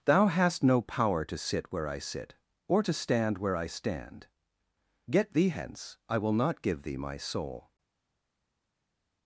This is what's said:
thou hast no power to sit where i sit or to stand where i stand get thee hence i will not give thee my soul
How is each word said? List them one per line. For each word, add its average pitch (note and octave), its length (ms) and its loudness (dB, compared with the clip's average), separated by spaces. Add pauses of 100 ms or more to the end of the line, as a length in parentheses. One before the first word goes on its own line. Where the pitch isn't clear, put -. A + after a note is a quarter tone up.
thou F#3 220 6
hast F3 360 2
no B2+ 180 6
power G2+ 440 0
to E2+ 120 -6
sit - 340 -4
where D#2+ 160 -4
i C#2+ 120 -6
sit - 340 -10 (340)
or F#3+ 140 2
to F#3+ 140 0
stand A2 440 0
where F#2+ 180 -2
i E2+ 100 -2
stand - 600 -8 (840)
get G3 240 0
thee F3 160 4
hence - 500 -8 (100)
i A2+ 100 0
will G#2+ 160 0
not C3 280 0
give D#2 220 -2
thee C#2 140 -6
my C#2 180 -6
soul C#2+ 560 -8 (1500)